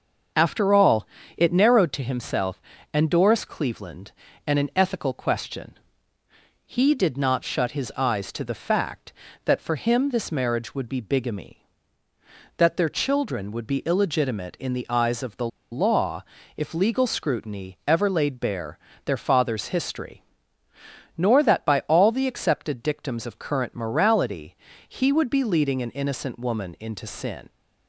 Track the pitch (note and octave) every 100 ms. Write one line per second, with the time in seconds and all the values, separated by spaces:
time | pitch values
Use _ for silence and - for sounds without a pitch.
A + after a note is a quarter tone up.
0 | _ _ _ - E3 - G3 G3+ F3 A2
1 | - - - - E3+ F3+ A3 B3 E3+ -
2 | B2 B2+ - A#2 F#2+ - - - - D3+
3 | D#3 E3+ G3 A3+ - - C3+ A#2 F#2+ D#2
4 | G2+ _ - - - D3 C#3+ - F#3+ -
5 | C3+ - - A2+ - - - - _ _
6 | _ _ _ _ _ _ _ - C4+ C4+
7 | E3+ B2+ C3+ B2+ - - B2 C#3+ B2 -
8 | C3 G#2 G2 - A#2+ A2+ - G#3+ E2+ -
9 | - _ - - - C#3 - D3+ A3+ A#3+
10 | C#4 B3 - D3+ B2 A#2 A#2 C3+ A#2+ C3
11 | G#2+ C3+ A#2 G2+ - - _ _ _ _
12 | _ _ _ - - - E3+ - E3 -
13 | - C#4+ B3+ A#2+ G2 A2 A2+ C#3 - F#3
14 | G3 D#3 C3+ G#2+ F2+ - C3 B2+ - A#2+
15 | A#2+ A#2+ B2 - A#2+ _ _ A#2+ G#3 F#3+
16 | F#2 D#2+ - - - - D3+ E3 G#3 A3+
17 | B3+ - D#3 A#2+ A2 G#2 F#2+ - - E3
18 | G3 F3+ D3 B2 A2+ F#2+ D2+ - _ -
19 | - C3+ - C3 B2 A2 - F3 - -
20 | - - _ _ _ _ _ _ - -
21 | _ - F#3 C4 B3 F#3 - C#3 - E3
22 | G#3 A#3 C4 - - D3+ - B2+ D3+ D3
23 | - A#2 A#2 - - C#3 B2 A#2+ A2+ C3
24 | G3+ A3 B2 F2+ D#2 _ - - _ -
25 | C4 C#4+ B3+ C#4 A#3+ E3+ C#3 C3 A#2+ C#3
26 | C#3 C3+ C3+ A2+ B2 A2+ F#2 - A2+ G#2+
27 | G#2+ - B2 D#2 - _ _ _